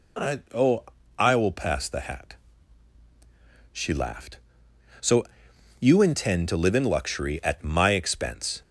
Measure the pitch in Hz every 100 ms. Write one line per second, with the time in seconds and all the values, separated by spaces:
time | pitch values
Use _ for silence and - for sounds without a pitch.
0 | _ - 143 143 - 113 131 117 - _
1 | _ - 113 127 104 85 - 69 - 67
2 | - - - - _ _ _ - _ -
3 | - _ _ _ - _ - - - 71
4 | 62 57 - - _ _ _ _ _ -
5 | - 120 - _ - _ _ _ 123 185
6 | 196 143 110 87 85 85 90 120 127 76
7 | - - 71 76 82 - 76 80 98 101
8 | - - 62 55 - - _